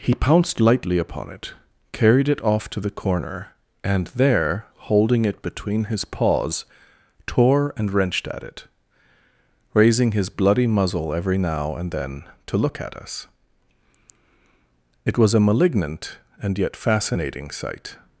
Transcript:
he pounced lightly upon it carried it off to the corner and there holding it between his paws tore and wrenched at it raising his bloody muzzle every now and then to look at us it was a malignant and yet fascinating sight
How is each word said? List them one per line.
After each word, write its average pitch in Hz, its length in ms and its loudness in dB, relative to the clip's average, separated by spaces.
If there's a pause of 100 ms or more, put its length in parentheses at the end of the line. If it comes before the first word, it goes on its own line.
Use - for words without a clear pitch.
he - 140 0
pounced 165 440 2
lightly 110 380 2
upon 71 320 -6
it - 240 -14 (380)
carried 123 360 4
it 147 160 -2
off 107 280 0
to - 80 -6
the 98 100 -4
corner 92 640 -4 (300)
and 95 240 0
there 104 580 0 (240)
holding 110 360 4
it 104 180 -4
between 107 420 -4
his 104 200 -4
paws 80 600 -2 (600)
tore 139 500 2
and 104 140 -2
wrenched 95 360 -2
at - 140 -8
it - 240 -16 (1080)
raising 113 360 4
his 101 180 0
bloody 104 360 2
muzzle 92 480 0
every 92 240 0
now 78 380 -2
and 85 160 -6
then 69 320 -6 (240)
to - 100 -2
look 135 240 -2
at - 140 -10
us - 320 -14 (1800)
it - 140 -2
was 110 160 6
a 104 100 6
malignant 104 720 0 (240)
and 98 160 -2
yet 95 180 -2
fascinating 82 760 -2
sight - 460 -12 (240)